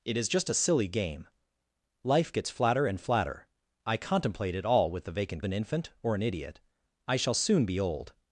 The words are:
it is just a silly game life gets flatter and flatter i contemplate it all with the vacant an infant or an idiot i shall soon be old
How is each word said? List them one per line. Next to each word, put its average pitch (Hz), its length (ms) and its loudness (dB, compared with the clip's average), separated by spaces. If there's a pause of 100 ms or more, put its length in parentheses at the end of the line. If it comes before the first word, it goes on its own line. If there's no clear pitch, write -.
it 117 140 -2
is 117 100 -2
just 180 220 0
a 110 60 0
silly 135 320 4
game 85 400 -4 (760)
life 147 300 2
gets - 160 -2
flatter 127 380 2
and 95 120 -2
flatter 95 480 -2 (380)
i 113 120 0
contemplate 107 580 -2
it 92 100 -4
all 107 240 4
with 87 140 -6
the 92 80 -8
vacant 87 340 -4
an 98 80 -2
infant 113 380 -4 (120)
or 113 120 0
an 98 80 -2
idiot 78 380 -4 (460)
i 131 100 0
shall 120 180 0
soon 165 320 4
be 90 120 -2
old 82 360 -4 (160)